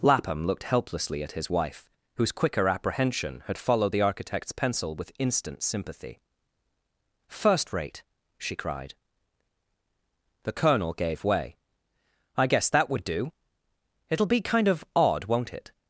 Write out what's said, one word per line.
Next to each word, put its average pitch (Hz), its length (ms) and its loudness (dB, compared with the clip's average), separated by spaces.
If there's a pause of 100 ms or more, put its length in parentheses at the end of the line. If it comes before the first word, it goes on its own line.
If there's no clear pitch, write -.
Lapham 95 460 2
looked 92 160 -2
helplessly 80 600 -2
at 76 100 -8
his 80 180 -6
wife, 80 400 -2 (260)
whose 117 160 2
quicker 104 360 0
apprehension 92 800 -2
had 98 100 -4
followed 107 360 2
the 101 100 2
architect's 101 500 -2
pencil 117 440 -2
with - 220 -8
instant 123 440 -4
sympathy. 78 580 -8 (1080)
"First - 460 0
rate!" 80 320 -6 (340)
she - 180 -8
cried. 69 380 -8 (1500)
The - 80 -4
Colonel 113 420 2
gave 82 300 -2
way. 87 320 0 (800)
"I 131 100 4
guess 127 240 2
that 151 200 2
would 131 140 -2
do. 95 280 -2 (760)
It'll 196 160 2
be 220 160 2
kind 226 260 2
of 170 160 2 (100)
odd, 92 300 4
won't 117 280 -2
it?" - 200 -12 (180)